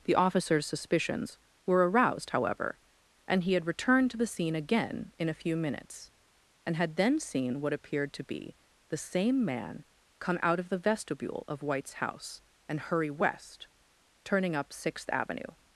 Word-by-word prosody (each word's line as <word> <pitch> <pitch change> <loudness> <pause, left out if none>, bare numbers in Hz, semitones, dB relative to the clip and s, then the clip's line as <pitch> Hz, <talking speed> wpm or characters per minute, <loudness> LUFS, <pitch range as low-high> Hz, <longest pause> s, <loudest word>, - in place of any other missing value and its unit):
The - - +3
officer's 180 -4 +4
suspicions 170 +10 -1 0.3
were 185 -1 +6
aroused, 245 +7 +4
however, - - 0 0.5
and 185 -1 +3
he 190 +1 +2
had 175 -2 +2
returned 255 +10 +5
to 230 - -9
the 235 0 +2
scene 165 -5 -2
again 225 - -1
in 165 -1 +1
a 155 - -3
few 165 0 -2
minutes, 160 -2 -5 0.5
and 170 - -1
had 165 -2 0
then 245 - +4
seen 135 - -2
what 145 0 0
appeared 145 0 -3
to - - -8
be - - -9 0.3
the 160 - -3
same 230 - +2
man 125 - -5 0.3
come 180 -1 -1
out 170 +1 +4
of 180 -1 -5
the 195 - 0
vestibule 185 -6 -2
of 150 -1 -7
White's 140 -2 -2
house - - -6 0.3
and 155 0 -3
hurry 160 +1 0
west, 145 - -2 0.6
turning 185 -4 +2
up 140 -1 -3
Sixth - - -5
Avenue. - - -3
170 Hz, 170 wpm, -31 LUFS, 150-195 Hz, 0.6 s, were